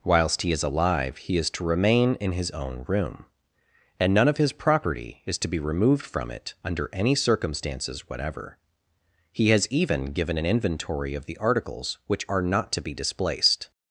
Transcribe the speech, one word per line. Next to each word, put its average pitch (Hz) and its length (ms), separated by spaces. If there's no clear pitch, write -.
Whilst 82 380
he 87 100
is 78 120
alive 73 540
he 92 200
is 80 140
to - 120
remain 107 520
in 98 160
his 87 200
own 64 360
room; 92 380
and 95 140
none 107 140
of 147 100
his 147 160
property 69 720
is 90 140
to - 80
be 82 120
removed 95 460
from 62 260
it - 220
under 82 300
any 113 220
circumstances 71 920
whatever. 65 480
He 110 180
has 107 220
even 73 420
given 80 240
an 78 80
inventory 82 720
of 67 100
the 80 120
articles 110 600
which - 220
are 95 120
not 92 320
to 82 80
be 73 120
displaced." - 760